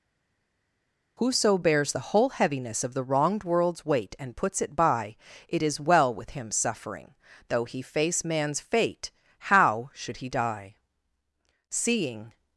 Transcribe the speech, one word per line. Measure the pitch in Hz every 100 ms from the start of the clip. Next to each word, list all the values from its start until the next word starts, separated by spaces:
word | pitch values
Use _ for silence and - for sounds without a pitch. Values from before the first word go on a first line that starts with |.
| _ _ _ _ _ _ _ _ _ _ _ -
"Whoso | 240 254 220 190
bears | 175 151 143
the | - -
whole | 202 262
heaviness | - 185 139 123 107
of | 127
the | 123
wronged | 127 135 160 208
world's | 180 175 175 170
weight | 147 139 95 -
And | 131 -
puts | 190 -
it | - 147
by, | 165 120 104 - - - -
It | 170
is | 151 143
well | 147 170 131
with | 107 110
him | 143 110
suffering, | - 120 110 107 90 58 _ _ - _
though | 123
he | 120 131
face | 131 156 160 175
man's | 165 160 147 147
fate; | - 233 147 - - _ _ _ -
How | 196 156 110 127 -
should | - 117
he | 127
die? | - 117 107 98 _ _ _ _ _ _ _ _ _ _
"Seeing | - - 233 147 110 113 _ _